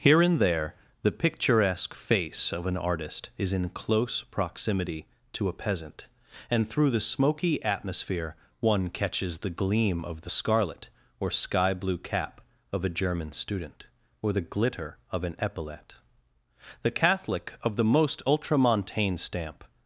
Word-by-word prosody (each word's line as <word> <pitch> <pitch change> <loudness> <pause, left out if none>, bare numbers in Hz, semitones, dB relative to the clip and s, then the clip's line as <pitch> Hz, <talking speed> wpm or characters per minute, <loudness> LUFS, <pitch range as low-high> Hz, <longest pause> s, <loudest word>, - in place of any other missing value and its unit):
Here 150 +3 +9
and 175 -2 +5
there 80 -4 +2 0.3
the - - +4
picturesque 110 - +2
face - - +1
of 85 +1 -4
an 90 -1 0
artist 85 -4 -3
is 95 -1 0
in 90 -2 -1
close 110 +5 0
proximity 90 -6 -2 0.3
to - - -1
a - - -2
peasant, 85 -8 -5 0.4
and 115 -3 +2
through 150 -1 +3
the 115 -3 +2
smoky 145 - +2
atmosphere 95 -5 -2 0.3
one 105 -6 +3
catches 85 0 -2
the 95 +2 -5
gleam 95 -1 +1
of 80 -1 -8
the 90 - -5
scarlet 105 0 +1 0.3
or - - -2
sky 95 +1 +2
blue 95 -1 -2
cap - - -4 0.3
of 95 -1 -2
a 95 - +1
German 85 -3 -2
student, 90 -6 -5 0.3
or 105 -2 0
the 95 -5 -1
glitter 100 - -2
of 90 -1 -3
an 85 -2 -4
epaulette. 80 -8 -6 0.9
The - - +2
Catholic - - +1
of 115 -3 -1
the 115 - +3
most 145 +6 +4
ultramontane 115 - +3
stamp 80 -3 -4
95 Hz, 150 wpm, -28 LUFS, 85-110 Hz, 0.9 s, Here